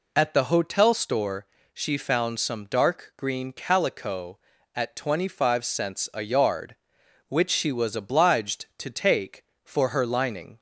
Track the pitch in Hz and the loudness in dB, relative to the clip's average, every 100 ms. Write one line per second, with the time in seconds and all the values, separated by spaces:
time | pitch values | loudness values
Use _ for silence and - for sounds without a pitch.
0 | _ - 151 143 123 170 165 - 226 226 | _ 0 2 0 2 0 2 4 4 4
1 | - 117 101 98 - _ _ - - 143 | -2 -2 -2 -6 -10 _ _ -8 -4 -4
2 | - 123 117 117 - 110 101 127 151 180 | 0 0 0 -4 -6 -6 -2 2 2 0
3 | - _ 135 131 131 - - 185 151 - | -18 _ -6 -4 -6 -10 0 2 2 -4
4 | 110 95 87 98 _ _ _ - 117 - | -6 -6 -8 -14 _ _ _ -6 -6 -4
5 | 147 156 185 - 127 120 - - 101 95 | -2 -2 -2 0 2 2 -2 -4 -6 -6
6 | - 107 107 127 123 82 82 - _ _ | -8 -6 0 2 2 0 -8 -18 _ _
7 | _ _ _ 143 180 - 156 123 113 107 | _ _ _ -2 0 0 -2 0 -2 -2
8 | 98 139 175 131 104 - - _ 135 - | 0 4 4 4 0 -8 -12 _ -12 -2
9 | 202 131 95 - _ _ _ 151 127 139 | 2 2 -2 -14 _ _ _ 0 0 0
10 | 120 120 131 98 85 113 | 0 0 -2 -4 -12 -18